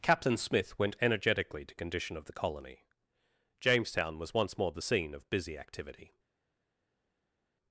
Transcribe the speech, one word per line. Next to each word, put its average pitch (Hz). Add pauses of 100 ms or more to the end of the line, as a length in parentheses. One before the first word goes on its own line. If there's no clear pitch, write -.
Captain 143
Smith -
went 101
energetically 110
to -
condition 85
of 76
the -
colony. 71 (720)
Jamestown 101
was 80
once 107
more 92
the 80
scene 82
of 73
busy 80
activity. - (1600)